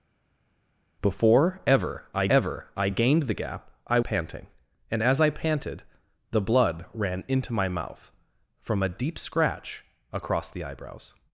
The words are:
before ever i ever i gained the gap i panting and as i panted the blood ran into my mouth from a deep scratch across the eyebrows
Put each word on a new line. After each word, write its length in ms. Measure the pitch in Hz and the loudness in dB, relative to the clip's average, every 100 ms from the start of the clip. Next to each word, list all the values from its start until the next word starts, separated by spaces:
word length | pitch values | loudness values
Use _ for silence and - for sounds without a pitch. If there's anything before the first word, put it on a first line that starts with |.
| _ _ _ _ _ _ _ _ _ _ | _ _ _ _ _ _ _ _ _ _
before 640 | 101 - 113 120 170 180 - | -2 4 6 6 4 0 2
ever 400 | 131 78 - - | 2 2 -6 -6
i 140 | 95 98 | -2 4
ever 400 | 135 92 71 - | 4 2 -6 -10
i 140 | - 101 | -2 -2
gained 360 | - 120 160 | 2 2 2
the 120 | 131 98 | 0 -4
gap 340 | 71 87 - _ - | -4 -8 -12 _ 0
i 140 | 120 | 0
panting 480 | 120 101 80 - - _ _ _ _ | 2 -2 -4 -10 -14 _ _ _ _
and 140 | 110 | 0
as 180 | 113 135 | 2 4
i 80 | 156 | 2
panted 540 | 147 160 151 - 73 - _ _ _ _ | 2 -2 -2 -4 -10 -16 _ _ _ _
the 100 | 113 | -2
blood 440 | 98 127 101 82 - | 2 4 2 0 -10
ran 320 | 113 98 92 - | -6 -4 -4 -2
into 260 | 135 - | -2 0
my 140 | 113 95 | -2 0
mouth 440 | 90 65 - - _ _ _ _ _ | -2 -6 -12 -20 _ _ _ _ _
from 240 | - 104 | -2 0
a 80 | 95 | 0
deep 280 | 90 139 165 | -2 -4 -4
scratch 680 | - 160 151 78 - - _ _ _ | -6 0 0 -2 -12 -16 _ _ _
across 380 | 98 - 90 - | -8 -2 -2 -2
the 140 | 90 | -8
eyebrows 520 | 73 69 64 50 - _ _ | -8 -10 -14 -14 -18 _ _